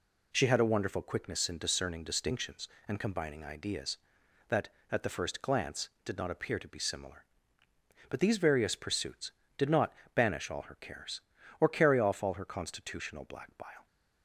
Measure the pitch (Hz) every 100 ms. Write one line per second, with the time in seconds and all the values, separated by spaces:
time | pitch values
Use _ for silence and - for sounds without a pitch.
0 | _ _ _ - 127 120 113 107 98 92
1 | - 113 - 85 - 85 - - 90 82
2 | 80 - - 127 - - - - - 101
3 | 110 85 80 76 73 76 104 90 67 -
4 | _ _ _ _ _ 110 - _ _ 110
5 | 104 - 87 - - 135 76 - - _
6 | - 98 92 85 - 101 85 76 - 69
7 | 69 - _ _ _ _ _ _ _ _
8 | - - 196 220 170 135 101 - - -
9 | - - - _ _ - 139 160 82 -
10 | - - 113 73 - 71 - - - 71
11 | - - _ _ - - 156 - 156 131
12 | 101 95 98 92 92 - 82 - - 82
13 | - 73 65 65 - - - - _ _
14 | _ _